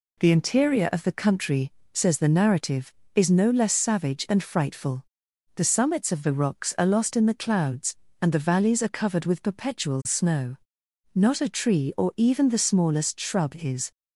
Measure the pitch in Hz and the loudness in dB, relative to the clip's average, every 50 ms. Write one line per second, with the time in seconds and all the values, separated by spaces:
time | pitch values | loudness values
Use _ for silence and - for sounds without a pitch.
0 | _ _ _ _ - 170 170 165 - - - 254 285 294 285 233 170 - - 165 | _ _ _ _ 2 4 4 4 2 2 2 2 2 2 2 0 0 0 -2 -2
1 | - 185 - - - 214 196 185 - - 143 135 135 139 _ - - _ _ - | -4 -4 -6 0 0 0 0 0 -2 -2 -2 -2 -2 -4 _ -18 -20 _ _ -2
2 | - 185 151 - 156 147 156 175 202 220 202 160 - - 139 131 131 - _ _ | 0 0 0 2 2 2 4 4 4 2 2 0 -2 -4 -4 -4 -6 -8 _ _
3 | - - _ 214 190 160 180 180 196 226 247 247 226 196 - - - 233 214 196 | -20 -2 _ 2 4 4 4 4 4 2 2 2 0 0 0 -2 0 -2 -2 -2
4 | 165 135 139 - - - 208 202 - - - 190 143 139 - - - 143 127 131 | -2 -4 -4 -4 -4 0 0 0 0 0 -2 -2 -2 -2 -4 -6 -6 -4 -4 -6
5 | - _ _ _ _ _ _ _ _ _ _ - 170 - - - 240 302 339 302 | -10 _ _ _ _ _ _ _ _ _ _ -4 -2 0 0 0 0 0 0 -2
6 | - - 185 147 147 156 139 139 143 139 - _ - - - - 175 185 202 220 | -4 -4 -6 -2 -2 -2 0 0 0 -2 -2 _ -8 -6 -2 0 0 2 2 0
7 | 220 - - 240 220 220 220 _ - 226 220 190 156 135 127 135 - - - - | 0 0 0 2 2 2 0 _ -2 -2 0 0 0 -2 -4 -4 -8 -10 -10 -10
8 | - - _ _ 180 175 156 156 143 175 175 190 202 220 233 233 233 202 - - | -20 -20 _ _ 0 0 0 2 2 2 2 2 2 2 0 0 -2 -4 -4 -4
9 | 214 208 185 170 160 160 180 - - 214 185 - - 269 254 - - 151 135 135 | -4 -2 -2 -2 0 0 -2 -2 -2 -6 -6 -4 -8 -8 -6 -4 -4 -4 -4 -4
10 | 131 - - - 185 170 160 143 127 123 131 _ _ _ _ _ _ _ _ _ | -4 -4 -2 0 0 0 0 0 -2 -6 -8 _ _ _ _ _ _ _ _ _
11 | _ _ _ 185 196 233 285 - 302 - - - - 240 202 151 135 139 - - | _ _ _ 2 2 2 2 0 -4 -4 -4 -2 0 2 2 2 0 -2 -2 -2
12 | 185 185 _ - 233 240 262 - 285 262 226 214 - - 208 185 170 160 151 151 | -2 -2 _ 2 2 2 4 4 2 2 2 0 0 2 2 2 2 2 0 0
13 | 151 - - - - - - 196 160 139 - 165 165 135 127 127 - - _ _ | -2 -4 -6 -8 -10 -4 -2 -2 -2 -2 -4 -6 -6 -6 -4 -4 -8 -10 _ _
14 | _ _ _ | _ _ _